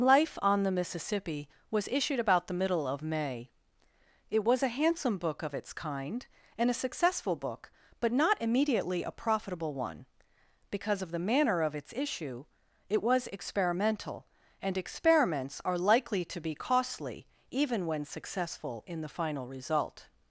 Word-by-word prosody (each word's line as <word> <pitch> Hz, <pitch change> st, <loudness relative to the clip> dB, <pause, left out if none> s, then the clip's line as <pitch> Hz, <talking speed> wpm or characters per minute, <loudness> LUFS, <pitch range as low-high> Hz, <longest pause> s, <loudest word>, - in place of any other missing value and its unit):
Life 270 Hz, +5 st, +7 dB
on 200 Hz, 0 st, +4 dB
the 195 Hz, -, +2 dB
Mississippi 175 Hz, -3 st, -3 dB, 0.2 s
was 210 Hz, -2 st, 0 dB
issued 275 Hz, 0 st, +1 dB
about 185 Hz, -6 st, +4 dB
the 180 Hz, -, -3 dB
middle 180 Hz, -5 st, +1 dB
of 140 Hz, +3 st, -3 dB
May. 145 Hz, -6 st, -3 dB, 0.8 s
It 220 Hz, -1 st, +3 dB
was 245 Hz, +4 st, +4 dB
a 250 Hz, -2 st, +1 dB
handsome 300 Hz, -, +2 dB
book 165 Hz, -2 st, -3 dB
of 150 Hz, -2 st, -4 dB
its -, -, -6 dB
kind 150 Hz, -, -5 dB, 0.3 s
and 235 Hz, +2 st, +4 dB
a 240 Hz, -, -2 dB
successful 350 Hz, +8 st, +2 dB
book, -, -, -7 dB, 0.3 s
but 235 Hz, -1 st, +2 dB
not 315 Hz, -, +4 dB
immediately 230 Hz, -7 st, +2 dB
a -, -, -5 dB
profitable 185 Hz, -9 st, -2 dB
one, 85 Hz, -, -6 dB, 0.6 s
because 200 Hz, -1 st, -1 dB
of 175 Hz, -, -9 dB
the 170 Hz, -, -2 dB
manner 215 Hz, -, +3 dB
of 155 Hz, -1 st, 0 dB
its 145 Hz, -1 st, -8 dB
issue. 155 Hz, -, -4 dB, 0.4 s
It 215 Hz, +1 st, +2 dB
was 250 Hz, +2 st, +3 dB
experimental, 195 Hz, +2 st, -1 dB, 0.3 s
and 195 Hz, -1 st, -2 dB
experiments 185 Hz, -, +3 dB
are 180 Hz, -1 st, +1 dB
likely 210 Hz, 0 st, +4 dB
to 175 Hz, -, -7 dB
be 160 Hz, -1 st, -3 dB
costly, 255 Hz, -, -1 dB, 0.2 s
even 255 Hz, -9 st, +1 dB
when 155 Hz, -2 st, -1 dB
successful 145 Hz, -, -6 dB
in 170 Hz, -2 st, -6 dB
the 155 Hz, -2 st, -8 dB
final 155 Hz, -6 st, -2 dB
result. 135 Hz, +4 st, -3 dB
190 Hz, 155 wpm, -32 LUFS, 155-240 Hz, 0.8 s, Life